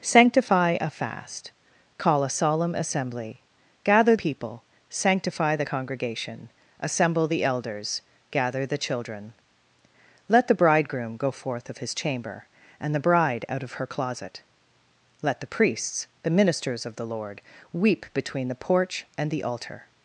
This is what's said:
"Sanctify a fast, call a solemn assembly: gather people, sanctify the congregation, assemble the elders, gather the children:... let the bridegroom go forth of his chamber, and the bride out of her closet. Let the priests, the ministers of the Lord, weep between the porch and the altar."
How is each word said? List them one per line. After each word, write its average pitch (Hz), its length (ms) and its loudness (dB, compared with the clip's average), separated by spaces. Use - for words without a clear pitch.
"Sanctify 202 760 6
a 156 80 -2
fast, - 600 -10
call 147 240 4
a 135 60 -2
solemn 165 440 0
assembly: 123 680 -4
gather 220 320 6
people, 120 500 -4
sanctify 180 680 0
the 147 80 -2
congregation, 123 880 -6
assemble 165 480 2
the 147 160 -2
elders, 117 580 -4
gather 131 340 -2
the 143 140 -4
children:... 113 540 -6
let 233 200 6
the 220 80 4
bridegroom 139 600 2
go 135 120 0
forth 123 400 -8
of 120 80 -10
his - 160 -8
chamber, 113 540 -6
and 151 160 -2
the 143 100 -2
bride 156 420 2
out 131 140 -4
of 127 120 -10
her 131 120 -6
closet. 127 560 -6
Let 143 180 -2
the 139 80 -10
priests, - 600 -2
the 165 80 0
ministers 156 560 2
of 110 80 -10
the 117 100 -6
Lord, 107 340 -8
weep 180 400 2
between 131 360 -4
the 127 80 -4
porch - 500 0
and 151 140 -4
the 151 140 -4
altar." 117 420 -8